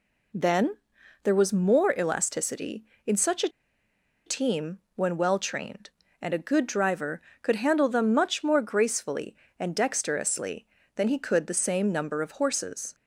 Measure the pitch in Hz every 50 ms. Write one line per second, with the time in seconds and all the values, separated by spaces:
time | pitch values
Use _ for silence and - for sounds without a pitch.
0 | _ _ _ _ _ _ - 180 147 175 170 180 220 339 427 _ _ _ _ _
1 | - - - _ _ 208 196 190 202 190 214 185 180 190 233 294 370 403 - -
2 | 180 160 - - - - - 240 226 - - - - - 220 220 - _ _ _
3 | _ - 208 202 - 339 359 - - 339 _ _ _ _ _ _ _ _ _ _
4 | _ _ _ _ _ _ - - 262 262 190 151 151 160 185 - _ _ _ -
5 | 185 180 175 160 175 180 190 196 - - - - - - - - - - _ _
6 | _ _ _ _ - - 180 165 165 - 277 311 254 240 - 202 196 190 185 160
7 | 151 147 160 156 _ - - _ - - 226 208 226 294 320 302 285 247 240 240
8 | 226 220 220 277 359 370 - - - 302 302 294 220 208 - 208 220 233 240 -
9 | - - 139 - - - _ _ _ _ _ _ 185 180 165 - 233 269 - -
10 | - - 151 - - - - - - 95 - - _ _ _ _ _ _ _ -
11 | 202 220 285 277 - - 208 170 151 156 175 - - - 180 185 202 208 175 156
12 | 151 151 151 151 156 156 - - 285 277 - - - 90 90 - - - - _
13 | _